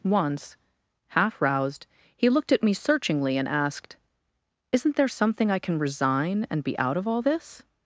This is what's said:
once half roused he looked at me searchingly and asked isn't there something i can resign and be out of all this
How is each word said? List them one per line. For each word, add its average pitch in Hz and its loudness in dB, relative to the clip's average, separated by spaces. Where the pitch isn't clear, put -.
once 170 0
half 196 0
roused 139 0
he 240 2
looked 285 2
at 262 4
me 208 4
searchingly 147 0
and 135 -2
asked 147 -2
isn't 269 0
there 277 2
something 220 0
i 190 0
can 170 -2
resign 143 0
and 151 -2
be - -4
out 131 0
of 190 -4
all 226 -2
this 294 -4